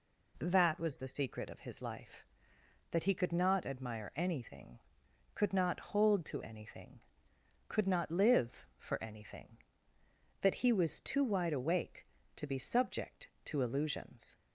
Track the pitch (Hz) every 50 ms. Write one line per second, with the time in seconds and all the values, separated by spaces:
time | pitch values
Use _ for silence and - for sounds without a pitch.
0 | _ _ _ _ _ _ _ - 240 190 170 190 175 165 156 - 165 160 - -
1 | 131 135 - - 139 123 - - 110 - 87 - - 127 107 - 127 117 110 117
2 | 117 - - - - _ _ _ _ _ - - - - _ _ _ _ - 165
3 | - 196 185 - 185 - 170 170 180 185 190 185 - 127 139 123 131 123 117 110
4 | 107 - _ - 175 185 170 131 120 - - 69 53 - - 120 _ _ _ _
5 | _ _ _ _ _ _ _ - 208 196 - 190 185 180 160 - - - - 208
6 | 214 214 208 190 151 - - 139 - - 113 107 107 - - 101 - - - 117
7 | - _ _ _ _ _ _ _ _ _ _ _ _ _ - - 185 190 185 175
8 | 170 - 160 180 202 233 254 170 120 120 - - - - _ _ - - 143 -
9 | - 113 107 107 104 - - 82 - - 113 - _ _ _ _ _ _ _ _
10 | _ _ _ _ _ _ _ _ - 196 - - - 247 233 190 170 160 - -
11 | _ - - 277 277 240 202 185 175 170 151 131 127 151 175 175 101 - - -
12 | - _ _ _ _ _ _ - - 135 139 131 - - - 240 254 190 - -
13 | 95 - _ _ - - _ _ _ - - 143 127 117 120 143 151 147 - -
14 | - - - - - - - _ _ _